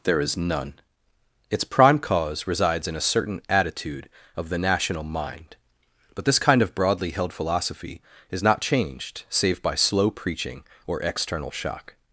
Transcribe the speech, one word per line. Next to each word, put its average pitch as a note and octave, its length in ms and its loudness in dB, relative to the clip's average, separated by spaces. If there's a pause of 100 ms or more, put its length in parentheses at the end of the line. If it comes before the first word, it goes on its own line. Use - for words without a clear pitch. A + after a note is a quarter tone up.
There E2+ 160 2
is C#2+ 160 -2
none. D#2 400 -2 (720)
Its - 140 -2
prime C#3+ 360 6
cause D#2+ 480 -2
resides E2+ 400 0
in E2 80 -4
a D2+ 60 -6
certain G2+ 480 -2
attitude F#2 600 0 (280)
of E2 120 -6
the F2 100 -2
national F2+ 440 0
mind, D#2 540 -8 (580)
but - 100 -8
this C3+ 140 2
kind C3 240 6
of F#2+ 120 0
broadly F#2+ 380 2
held F2+ 200 -2
philosophy - 720 -4 (280)
is F#2 120 -4
not G#2+ 180 4
changed - 680 -4
save - 320 0
by E2 140 0
slow G2+ 340 2
preaching D2 540 -6 (220)
or - 160 -4
external - 500 -4
shock. - 440 -8 (160)